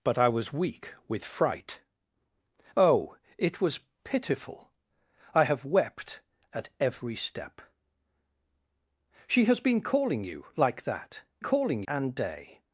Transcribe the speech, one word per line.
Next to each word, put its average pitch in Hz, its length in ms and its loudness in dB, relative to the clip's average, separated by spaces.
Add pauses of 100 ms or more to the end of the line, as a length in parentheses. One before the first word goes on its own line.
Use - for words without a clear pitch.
But 120 140 0
I 123 120 6
was 117 240 -2
weak 151 400 -4 (140)
with 107 160 -4
fright. - 580 -2 (920)
Oh! 156 420 4 (200)
It - 220 -2
was 170 200 0 (240)
pitiful! - 680 -4 (640)
I 156 120 6
have 135 220 0
wept 139 560 -2 (320)
at - 180 -10 (100)
every 120 340 -2
step. - 460 -10 (1700)
She 240 160 4
has 233 160 2
been 240 200 2
calling 202 440 0
you 80 220 -10 (100)
like 131 260 2
that, - 400 -8 (160)
calling 208 480 0
and 135 260 -4
day. 80 460 -8 (140)